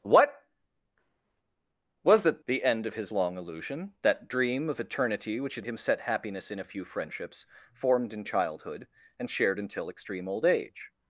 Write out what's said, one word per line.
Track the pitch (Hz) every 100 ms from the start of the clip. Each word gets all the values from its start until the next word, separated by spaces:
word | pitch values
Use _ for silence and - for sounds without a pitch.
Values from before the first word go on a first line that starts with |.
What! | 101 120 - - _ _ _ _ _ _ _ _ _ _ _ _ _ _ _ _
was | 156 214
that, | 170 - -
the | 131
end | 127 113
of | 110
his | 113 101
long | 104 90 90
illusion, | 87 82 - 139 196 _
that | 107 - -
dream | 127 123 131 156
of | 143
eternity | 113 - 123 104 110 113
which | 139
had | - 107
him | 113
set | - 110
happiness | - 110 107 98 -
in | 101
a |
few | 95 98 90
friendships, | 98 80 - 87 - - - -
formed | _ 131 123 120
in | 107
childhood, | 101 101 85 78 - 76 - _ _ -
and | 123
shared | - 107 98
until | 104 - 85
extreme | - - 95 92
old | 101 160
age? | 147 - - - _